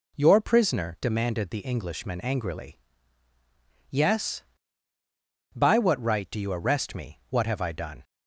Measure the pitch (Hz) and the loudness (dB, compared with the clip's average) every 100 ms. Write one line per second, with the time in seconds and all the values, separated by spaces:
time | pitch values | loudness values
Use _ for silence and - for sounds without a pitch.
0 | _ - 143 208 - 233 214 107 85 82 | _ 2 6 6 6 4 4 0 -2 -4
1 | 123 113 117 113 95 107 110 123 90 - | -2 0 0 -2 -2 -4 -4 -4 -4 -6
2 | - 87 123 135 107 78 69 - _ _ | -6 -6 -4 -4 -4 -6 -12 -18 _ _
3 | _ _ _ _ _ _ _ _ _ 135 | _ _ _ _ _ _ _ _ _ 0
4 | 156 214 - - _ _ _ _ _ _ | 2 2 -4 -10 _ _ _ _ _ _
5 | _ _ _ _ _ 120 143 220 202 131 | _ _ _ _ _ 0 4 4 2 0
6 | 117 107 98 107 98 90 104 139 - 87 | 0 -2 -2 -4 -2 -2 0 0 -2 -8
7 | 67 - _ 127 110 101 85 80 78 67 | -12 -16 _ -2 0 -2 -4 -4 -8 -10
8 | - _ | -20 _